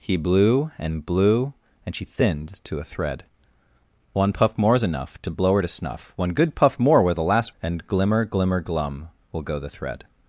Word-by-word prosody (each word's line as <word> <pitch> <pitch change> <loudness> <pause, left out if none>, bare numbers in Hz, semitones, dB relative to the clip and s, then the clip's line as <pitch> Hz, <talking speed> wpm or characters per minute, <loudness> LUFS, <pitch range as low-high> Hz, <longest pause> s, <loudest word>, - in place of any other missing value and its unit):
He 95 -4 0
blew 105 - +3
and 80 -1 -5
blew, 105 +9 +2 0.3
and - - -7
she - - -6
thinned 75 +1 -2
to - - -6
a - - -8
thread. - - -6 0.9
"One 100 +1 +2
puff 110 +2 +2
More's 115 +3 +4
enough 80 -10 -4
To - - -6
blow 95 0 +1
her 100 - +4
to 90 - -3
snuff! - - -4
One 90 -1 -2
good 160 - +2
puff 140 -1 +4
more 140 +1 +6
where 90 -1 +2
the 85 - -4
last 115 +7 +1
And 85 0 -5
glimmer, 105 +3 +1
glimmer, 95 -3 0
glum 75 -2 -5 0.2
will 80 - -6
go 75 -1 -5
the 70 - -9
thread!" - - -9
95 Hz, 200 wpm, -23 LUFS, 80-110 Hz, 0.9 s, more